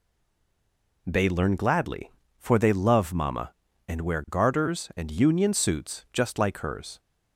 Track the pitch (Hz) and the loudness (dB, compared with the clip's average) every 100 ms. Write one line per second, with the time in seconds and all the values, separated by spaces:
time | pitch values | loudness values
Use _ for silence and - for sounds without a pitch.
0 | _ _ _ _ _ _ _ _ _ _ | _ _ _ _ _ _ _ _ _ _
1 | - 90 95 87 95 95 104 170 - 53 | -2 2 2 2 2 2 0 0 -2 -10
2 | - _ _ _ - 117 107 95 101 120 | -12 _ _ _ 0 4 4 4 4 4
3 | 92 87 71 60 62 _ _ _ - 82 | 2 -2 -2 -4 -10 _ _ _ -10 -6
4 | 82 80 73 90 117 139 156 170 - - | -4 -4 -4 0 2 2 -4 -6 -10 -10
5 | 80 78 147 170 202 202 - 78 - - | -8 2 2 4 0 0 0 -2 -6 -16
6 | _ - 123 - 101 - 76 57 - - | _ -4 -4 0 -2 -2 -8 -8 -12 -20
7 | _ _ _ | _ _ _